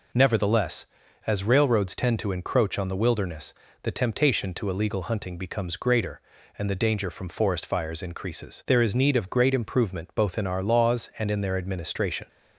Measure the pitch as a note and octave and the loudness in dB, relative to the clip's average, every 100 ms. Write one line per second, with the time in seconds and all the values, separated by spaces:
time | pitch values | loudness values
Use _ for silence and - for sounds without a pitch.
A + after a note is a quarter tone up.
0 | _ A#2+ C3 A2 G2+ A2 D#2+ - - _ | _ 4 4 4 2 2 0 -4 -8 _
1 | _ _ - G2+ G2+ C3+ C#3+ A2+ F#2+ - | _ _ -2 -2 4 4 4 2 0 0
2 | B2 A2+ G#2 F2+ - C3 G#2 - F#2+ F#2+ | 0 0 -2 -4 0 0 2 0 -2 0
3 | A#2 G#2+ F#2 D#2 - - - _ A#2 - | 0 2 -2 -4 -8 -10 -20 _ -6 -2
4 | A#2+ - D3+ A2+ F#2+ F2+ G2+ F#2 G#2+ G2 | -2 2 2 2 -4 -4 -2 0 0 -2
5 | F2 A2 F#2 F2 F2+ - F2+ - B2 B2 | -2 -4 -4 -8 -6 -4 -4 -4 0 0
6 | F2+ D2 _ - - - G2+ F#2+ A2+ G#2+ | 0 -10 _ -20 -20 -6 -2 0 0 0
7 | F#2 - F2+ - G#2 F2 - F#2 D#2+ D#2+ | -4 -6 -10 0 0 0 -2 -2 -2 -4
8 | F2 E2 F#2 - B1+ - - B2+ A2+ A2+ | -6 -6 -6 -6 -6 -10 2 4 4 2
9 | C#3 B2+ F#2 B2+ C3 B2+ A2+ C3 G#2 F2+ | 2 2 0 2 2 2 0 0 0 -2
10 | E2+ - G#2 - G2 F#2 G2 A#2+ A#2 A#2+ | -4 0 0 2 -2 0 2 4 4 2
11 | - - G#2 G#2 G2 F#2+ F#2 F#2 E2 - | -4 -4 -2 0 0 -2 -2 -4 -4 -2
12 | G2 - - _ _ | -2 -2 -10 _ _